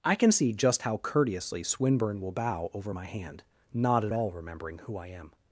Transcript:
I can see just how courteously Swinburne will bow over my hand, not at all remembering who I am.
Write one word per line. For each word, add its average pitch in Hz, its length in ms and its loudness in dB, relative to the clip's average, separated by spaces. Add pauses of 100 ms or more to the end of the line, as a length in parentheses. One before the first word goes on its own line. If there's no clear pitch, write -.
I 180 120 4
can 226 160 6
see 143 200 4
just 123 300 2
how 110 160 -2
courteously 98 640 0
Swinburne 113 580 2
will 95 100 -4
bow 90 420 -4
over 101 200 -6
my 90 140 -6
hand, 87 380 -10 (300)
not 120 320 2
at 104 80 -2
all 110 200 -2
remembering 82 480 -10
who - 160 -10
I 87 120 -10
am. 87 260 -16 (180)